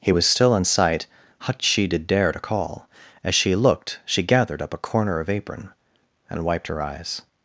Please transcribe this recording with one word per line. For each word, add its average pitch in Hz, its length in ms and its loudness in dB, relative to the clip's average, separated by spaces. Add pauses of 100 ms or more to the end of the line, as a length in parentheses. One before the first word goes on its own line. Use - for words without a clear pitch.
He 101 100 2
was 87 160 4
still 123 300 4
in 92 100 2
sight, 82 420 2 (320)
hut - 220 -6
she - 260 0
did 85 200 -2
dare 95 240 2
to - 80 -8
call. - 480 -6 (360)
As 92 120 -2
she 95 200 2
looked, 110 500 2
she - 160 -2
gathered 90 400 2
up 73 120 -6
a 82 40 -10
corner 104 420 -2
of 82 100 -4
apron 98 400 -6 (600)
and 82 160 -6
wiped 85 220 -2
her 78 160 -6
eyes. 73 400 -8 (240)